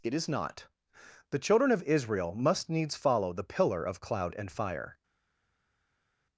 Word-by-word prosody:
it 115 - -2
is 160 +1 -1
not. 150 -6 -4 0.6
The 145 - -1
children 220 - +5
of 225 -7 +3
Israel 110 - 0
must 150 - +1
needs 160 -2 -1
follow 95 -8 +2
the - - -6
pillar - - +1
of - - -6
cloud 90 -2 -3
and 105 -2 -8
fire. - - -6
140 Hz, 150 wpm, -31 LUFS, 100-160 Hz, 0.6 s, children